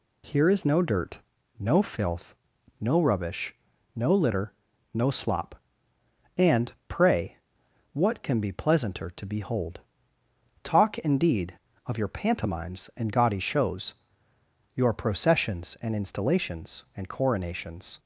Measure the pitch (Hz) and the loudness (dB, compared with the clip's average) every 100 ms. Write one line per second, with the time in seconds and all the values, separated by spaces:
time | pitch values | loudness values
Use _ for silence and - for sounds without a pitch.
0 | _ _ - 143 160 196 147 151 175 101 | _ _ -2 2 4 4 2 2 2 0
1 | - - _ _ _ - 104 165 202 - | -2 -10 _ _ _ -6 2 2 2 -2
2 | 92 85 - _ _ _ _ _ 113 165 | -2 -2 -10 _ _ _ _ _ 0 2
3 | 151 95 85 - - _ _ _ _ 117 | 4 2 -2 -6 -10 _ _ _ _ -4
4 | 123 196 139 95 101 _ _ _ _ 113 | 2 2 2 0 -4 _ _ _ _ -2
5 | 127 - - 85 - - _ _ _ _ | 0 0 -2 -2 -4 -16 _ _ _ _
6 | _ _ _ - 180 120 120 - _ - | _ _ _ 2 4 4 0 -8 _ 2
7 | 180 92 85 _ _ _ _ _ _ 143 | 4 4 -2 _ _ _ _ _ _ -2
8 | 196 - - 117 101 90 147 160 113 - | -2 -2 -2 0 0 -2 2 2 0 -6
9 | 87 - 98 104 101 113 85 - _ _ | -10 -10 -8 -6 -4 -4 -4 -10 _ _
10 | _ _ _ _ _ _ - 160 214 - | _ _ _ _ _ _ 2 4 4 0
11 | 156 139 165 110 82 - _ _ - 113 | 0 2 4 2 -2 -10 _ _ -6 -4
12 | 101 - 214 233 107 82 85 92 - - | -4 -2 -2 0 -2 -4 -6 -8 -8 -6
13 | 113 123 120 98 - 151 107 87 - - | -2 2 2 0 -2 0 0 -2 -10 -12
14 | _ _ _ _ _ _ _ - 123 110 | _ _ _ _ _ _ _ 0 0 2
15 | 113 95 165 160 - 90 87 - 117 107 | -2 2 4 4 2 -4 -8 -6 -4 -2
16 | 98 - 104 180 - 82 - - _ - | -4 -2 0 0 -2 -8 -6 -8 _ -12
17 | 92 - 135 107 87 87 - 82 - - | -10 -2 0 0 -4 -8 -10 -8 -8 -6